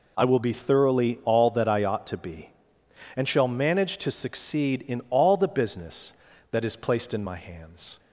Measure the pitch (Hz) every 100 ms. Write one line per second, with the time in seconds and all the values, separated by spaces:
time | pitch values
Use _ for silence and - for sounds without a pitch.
0 | _ - 127 127 120 113 - 139 135 127
1 | 120 117 - 113 117 113 110 104 101 104
2 | - 92 90 78 - _ _ _ _ -
3 | - - 127 147 127 120 147 180 185 -
4 | 143 - - - - 151 139 131 - 120
5 | - 127 170 196 190 - 113 92 82 -
6 | - _ - - _ 113 110 - - 117
7 | - 110 98 90 - 85 80 85 - -
8 | _